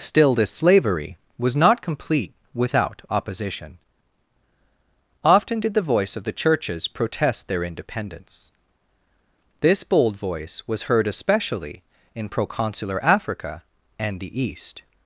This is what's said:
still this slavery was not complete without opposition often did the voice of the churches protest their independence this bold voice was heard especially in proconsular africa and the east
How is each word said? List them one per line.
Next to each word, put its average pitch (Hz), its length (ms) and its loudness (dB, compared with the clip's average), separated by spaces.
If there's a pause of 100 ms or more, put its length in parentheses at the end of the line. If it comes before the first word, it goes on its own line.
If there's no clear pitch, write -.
still 147 320 4
this 107 180 2
slavery 120 680 2 (180)
was 123 180 0
not 180 280 4
complete 147 500 -4 (220)
without 120 560 0
opposition 98 680 -4 (1500)
often 202 360 4
did 214 160 -2
the 214 80 4
voice 113 320 0
of 101 80 -8
the 110 80 -4
churches 151 560 -2
protest - 600 -2
their 90 160 -2
independence - 880 -10 (1080)
this 180 240 4
bold 120 340 2
voice 87 480 -6
was 110 180 -2
heard 113 220 2
especially 101 760 -2 (320)
in 107 140 -8
proconsular 101 760 -4
africa 107 580 -2 (380)
and 104 200 -4
the 92 220 -6
east - 400 -6 (240)